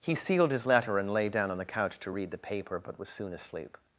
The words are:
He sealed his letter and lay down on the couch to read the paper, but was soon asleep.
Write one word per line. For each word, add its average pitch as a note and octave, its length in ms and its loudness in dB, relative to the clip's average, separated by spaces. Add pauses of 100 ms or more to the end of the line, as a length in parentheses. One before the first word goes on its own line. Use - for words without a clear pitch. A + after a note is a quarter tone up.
He E3 120 2
sealed F3 340 4
his B2 160 0
letter A#2 320 6
and G2 160 2
lay G#2+ 160 2
down G2+ 220 0
on F#2 80 -2
the F#2 60 -4
couch G2+ 340 -2
to G2 120 -6
read F#2+ 220 -4
the - 60 -8
paper, F#2+ 420 -6
but - 180 -12
was G2 120 -10
soon F#2+ 240 -8
asleep. E2 420 -10 (220)